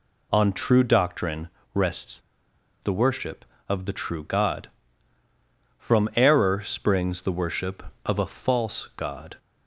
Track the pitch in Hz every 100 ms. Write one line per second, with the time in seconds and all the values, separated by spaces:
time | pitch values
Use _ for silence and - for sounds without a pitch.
0 | _ _ _ 107 101 95 - 127 120 113
1 | 90 - 87 78 82 _ _ 98 92 -
2 | - - _ _ _ _ _ _ - 95
3 | 131 120 80 80 - _ - 98 95 -
4 | - 82 78 101 104 80 - _ _ _
5 | _ _ _ _ _ _ _ _ - 113
6 | 104 - 135 151 95 98 101 - 107 95
7 | 90 90 - 87 85 - 95 - - -
8 | - 101 92 - - 123 110 - - -
9 | 76 71 80 - _ _